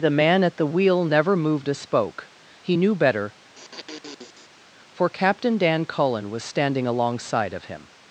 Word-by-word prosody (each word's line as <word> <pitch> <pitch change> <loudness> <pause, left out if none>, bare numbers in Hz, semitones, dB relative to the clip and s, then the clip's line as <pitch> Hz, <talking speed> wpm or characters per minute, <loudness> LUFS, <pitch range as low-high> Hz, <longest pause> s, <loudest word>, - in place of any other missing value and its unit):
The 160 - +3
man 155 +6 +4
at 170 -1 0
the 160 - +1
wheel 180 +3 +2
never 155 +5 +3
moved 155 -4 -1
a 140 - -1
spoke. 145 - -3 0.3
He 180 -2 0
knew 195 +5 +3
better, 110 - 0 1.6
for 180 - 0
Captain 205 +6 0
Dan 165 -4 +1
Cullen 120 -11 -2
was 115 0 -8
standing 135 -4 -2
alongside 120 -1 -2
of - - -11
him. - - -16
155 Hz, 155 wpm, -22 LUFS, 130-180 Hz, 1.6 s, man